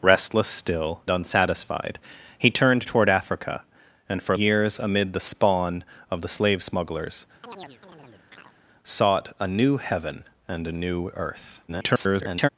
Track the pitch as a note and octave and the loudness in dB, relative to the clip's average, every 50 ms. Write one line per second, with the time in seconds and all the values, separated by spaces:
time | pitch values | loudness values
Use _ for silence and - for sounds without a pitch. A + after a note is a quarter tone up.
0 | - F#2 F#2+ - - - - A2 G#2+ - - - - - E2+ D#2+ D#2+ D#2 E2+ - | 8 6 6 6 4 0 0 0 0 0 -4 -4 -2 -2 -2 0 -2 -4 -6 -6
1 | _ - F#2 F2+ F2 - - G2+ F#2 F2 E2+ - - - D#2+ - - - - - | _ -2 -2 -2 -2 0 2 2 2 2 0 -4 -6 -8 -8 -6 -6 -8 -10 -12
2 | _ - - - - - - _ - A#2+ - - C3+ C3 B2+ B2 - - - A#2+ | _ -20 -20 -20 -20 -20 -6 _ 2 2 4 4 2 4 4 2 -2 0 2 4
3 | G#2+ G2 F#2+ F#2+ - - F#2+ - - - - - - _ _ _ - _ _ _ | 4 4 4 2 0 -4 -8 -6 -6 -8 -8 -10 -12 _ _ _ -20 _ _ _
4 | _ - - A2 - - F#2+ G2+ G#2 G#2+ G#2+ G#2+ G#2+ G#2+ - - A#2+ G#2 G2 G2+ | _ -6 -6 -6 -2 -2 0 2 2 2 2 2 0 0 -2 -4 -4 -2 0 0
5 | G2+ F#2+ F#2 F#2 - - - _ A2+ G2+ F#2+ F2+ F2+ F2 F2 F2+ - - - - | -2 -2 -4 -4 -4 -4 -2 _ 2 2 2 2 0 -2 -4 -6 -10 -14 -20 -20
6 | - _ F#2 F2 F2 F#2 - - G#2+ G#2 G2+ F#2 - - - F#2 E2+ D2+ E2 D#2 | -10 _ -8 -6 -6 -6 -2 0 2 2 2 0 -2 -4 -4 -4 -4 -4 -6 -8
7 | D#2+ - - - - _ - _ - A#3+ A3 - - C#3+ C3 A2+ - F#3+ - D#3 | -8 -8 -10 -12 -14 _ -20 _ -18 -18 -16 -16 -16 -18 -20 _ -20 -20 -20 -20
8 | C#3 B2 G#2+ F#2+ _ _ - - - - _ _ _ _ _ _ _ - - - | -20 -20 -20 -20 _ _ -20 -20 -20 -20 _ _ _ _ _ _ _ -6 2 4
9 | A2+ G2+ G2 - - - - _ G2+ F#2 F#2+ G#2 B2 C#3 C#3+ C3 - - - F2 | 4 4 4 2 -2 -6 -8 _ -4 -2 2 2 4 2 2 0 -2 -2 -4 -2
10 | D#2+ D2+ C#2 - - - _ _ _ - F#2 E2+ E2 E2 E2 E2+ F2 F2+ F2 F2 | -4 -6 -10 -10 -18 -20 _ _ _ -8 -6 -6 -6 -6 -6 -4 -4 -4 -4 -4
11 | F2 - - - E2+ D#2 - - - - - - _ - E2 F2+ - - C3 - | -4 -6 -6 -6 -8 -8 -8 -12 -18 -20 -20 -20 _ -10 -10 -8 0 2 2 2
12 | - - G2 G2 - G2 F2 F2 - C#3+ _ | 4 2 0 0 -2 -4 -2 0 0 0 _